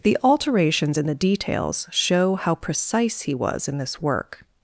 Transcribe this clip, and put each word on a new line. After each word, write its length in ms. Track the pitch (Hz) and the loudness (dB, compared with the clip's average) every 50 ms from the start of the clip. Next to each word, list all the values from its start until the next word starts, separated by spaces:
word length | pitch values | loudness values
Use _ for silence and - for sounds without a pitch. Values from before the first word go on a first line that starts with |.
| - | 4
The 140 | 208 220 - - | 2 2 4 4
alterations 720 | 254 285 294 - 302 254 196 165 151 160 - 156 147 147 | 4 4 4 2 0 2 4 4 4 2 2 0 0 0
in 120 | 151 147 | 0 0
the 80 | 156 147 | -2 -2
details 720 | 139 185 190 202 196 - - - - - 76 - - - - | 0 2 2 2 0 -2 -4 -2 -2 -2 -4 -4 -6 -8 -6
show 440 | - - - - 180 180 185 190 190 | -4 -4 0 2 2 2 4 2 0
how 200 | 180 - 175 165 | 0 0 -2 -2
precise 640 | - - - 156 - - - - 226 233 226 - - | -2 -2 -6 -4 -4 -4 -2 0 0 0 0 -2 -4
he 120 | - - 139 | -4 -4 -2
was 340 | 123 117 - - - - | -2 -2 -2 -2 -4 -6
in 120 | - 139 143 | -4 -6 -6
this 220 | 131 - - - | -6 -8 -8 -4
work. 440 | 160 147 131 92 - _ - - - _ _ _ | -2 -2 0 -2 -4 _ -16 -20 -20 _ _ _